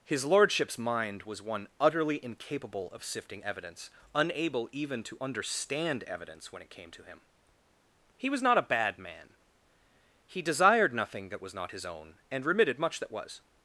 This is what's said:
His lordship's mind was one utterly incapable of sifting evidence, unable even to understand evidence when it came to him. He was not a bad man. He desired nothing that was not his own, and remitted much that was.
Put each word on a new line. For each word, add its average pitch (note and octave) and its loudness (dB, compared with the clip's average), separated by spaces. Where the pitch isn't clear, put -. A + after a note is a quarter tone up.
His C3+ -2
lordship's F#3 6
mind A2+ -2
was G2+ -10
one G#2 -4
utterly D3+ 4
incapable A2 -6
of A#2+ -14
sifting G2+ -8
evidence, F#2 -8
unable D3 0
even C#3 -4
to - -12
understand C3+ -4
evidence E2 -10
when F2+ -14
it E2 -18
came E2+ -16
to - -18
him. E2 -18
He C4 -4
was C#4 -2
not A#3+ 6
a D#3+ 6
bad A2+ 2
man. E2 -16
He F#3 -6
desired F3 6
nothing G2+ -4
that G2 -8
was F#2+ -10
not F2+ -6
his F#2 -8
own, D#2+ -12
and C3+ -4
remitted D#3+ 4
much D#3+ 0
that - -6
was. - -8